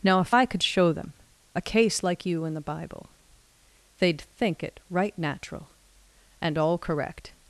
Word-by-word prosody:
Now, 190 -1 +7
if 185 +6 +3
I 250 +2 +8
could 200 -6 -4
show 180 -3 +5
them 155 -1 -10 0.4
a 175 - -1
case 220 0 +3
like 175 0 -1
you 170 -3 -1
in 160 -1 -4
the 155 - -6
Bible 150 +3 -10 0.9
they'd 175 -6 +3 0.2
think 205 -10 0
it - - -8
right 185 +3 0
natural, 155 -4 -6 0.7
and 160 -2 0
all 160 +3 +3
correct." 165 -3 -5
175 Hz, 170 wpm, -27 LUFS, 160-190 Hz, 0.9 s, I